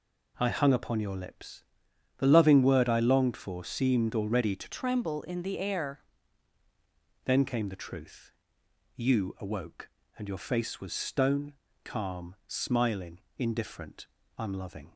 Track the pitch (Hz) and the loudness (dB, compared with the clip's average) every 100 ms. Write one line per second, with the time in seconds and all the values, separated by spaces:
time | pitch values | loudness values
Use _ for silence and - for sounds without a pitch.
0 | _ _ _ - 120 - 143 127 - 113 | _ _ _ -2 -2 4 4 4 0 -2
1 | 101 95 90 _ - - _ _ _ _ | -2 -4 -8 _ -20 -20 _ _ _ _
2 | _ _ 135 160 156 143 131 135 117 117 | _ _ 6 8 10 8 8 4 4 2
3 | 117 135 127 - - 90 92 - 131 123 | 4 4 2 -2 -8 -8 -8 -2 0 2
4 | 113 107 107 120 110 98 - - 254 254 | 2 0 0 0 0 -4 -8 -6 -2 -2
5 | 185 151 - 180 175 196 196 190 143 139 | -2 -6 -6 -6 -6 -6 -4 -4 -6 -8
6 | _ _ _ _ _ _ _ _ _ _ | _ _ _ _ _ _ _ _ _ _
7 | _ _ - 131 135 117 101 92 - 82 | _ _ 0 2 2 -2 -4 -8 -10 -10
8 | 78 - - _ _ _ _ _ _ - | -12 -20 -20 _ _ _ _ _ _ -4
9 | 120 117 92 - 101 104 85 - - _ | 2 2 0 -6 -6 -6 -6 -14 -20 _
10 | _ - 101 95 - 120 113 - 92 - | _ -12 -8 -8 -2 -2 -2 -8 -10 -8
11 | - - 135 143 147 - _ _ - 117 | -6 0 2 0 -4 -14 _ _ -8 -6
12 | 95 90 87 95 _ - - 123 120 101 | -4 -6 -10 -14 _ -10 -2 0 2 -2
13 | 87 85 _ - 117 113 107 - 80 - | -8 -14 _ -4 -2 -2 -4 -10 -12 -14
14 | - _ _ - 110 95 92 82 73 | -20 _ _ -8 -6 -4 -6 -10 -16